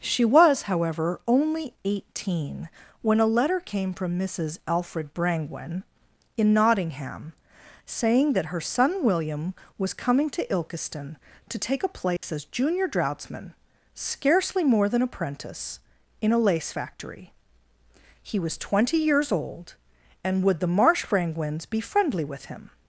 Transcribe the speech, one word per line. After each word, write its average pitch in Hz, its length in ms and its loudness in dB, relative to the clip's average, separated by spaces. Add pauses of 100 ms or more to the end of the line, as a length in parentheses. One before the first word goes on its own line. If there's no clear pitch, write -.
She - 220 2
was, 285 380 6
however, 165 640 -2
only 311 480 0 (100)
eighteen 160 840 -4 (340)
when 220 160 4
a 226 80 6
letter 269 320 2
came 190 340 -4
from 175 240 -2
Missus 175 400 -4 (100)
Alfred 170 460 -4
Brangwen, 165 720 -4 (540)
in 214 160 4
Nottingham, 160 800 0 (520)
saying 254 480 2
that 170 140 0
her 160 140 -4
son 330 420 0
William 165 500 0 (240)
was 190 160 -2
coming 269 380 0
to - 200 -4
Ilkeston 160 680 -6 (320)
to 208 100 -8
take 269 240 -2
a - 120 -4
place - 360 -2
as 151 140 -6
junior 349 420 0
draughtsman, 151 680 -4 (400)
scarcely - 720 0
more 214 260 4
than 240 140 2
apprentice, - 760 -8 (400)
in 214 120 2
a 233 80 4
lace 190 340 2
factory. - 580 -10 (920)
He - 180 -2
was 165 180 -4
twenty 240 400 2
years 302 320 2
old, 156 440 -4 (500)
and 190 180 2
would 185 180 2
the 180 60 0
Marsh 214 380 4
Brangwens 165 640 -2
be 220 160 -2
friendly 262 420 0
with 143 220 -10
him. - 240 -12 (180)